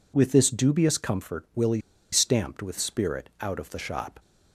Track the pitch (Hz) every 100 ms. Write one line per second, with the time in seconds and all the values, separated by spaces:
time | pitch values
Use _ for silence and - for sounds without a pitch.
0 | _ 135 127 139 127 110 131 151 160 -
1 | - 95 - 82 _ - 117 113 - _
2 | _ - - 120 69 - 95 - - -
3 | 92 67 - _ 104 85 - 87 - 73
4 | - - _ _ _